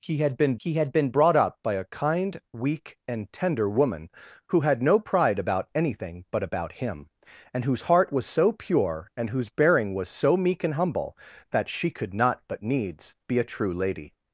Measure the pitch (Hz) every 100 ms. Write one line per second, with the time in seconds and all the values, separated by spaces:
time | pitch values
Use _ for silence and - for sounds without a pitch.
0 | - 151 147 127 147 117 170 160 147 160
1 | 139 135 160 156 98 - 113 98 95 -
2 | 147 170 190 180 _ 113 135 156 - -
3 | - 117 104 - 180 139 101 107 139 80
4 | 80 - - - _ 175 147 123 135 214
5 | - 185 139 98 92 95 - 156 165 107
6 | 90 87 - 107 92 92 82 - 123 78
7 | 71 _ _ - - 131 120 123 - 175
8 | 180 139 - - 190 220 - 165 92 80
9 | 90 - 117 131 113 - 151 160 104 95
10 | 90 - 139 180 180 180 165 143 175 98
11 | 71 _ - - _ 117 104 - 170 -
12 | 104 101 123 - - - 107 139 98 78
13 | - _ - 120 113 - 104 87 95 82
14 | 76 _ _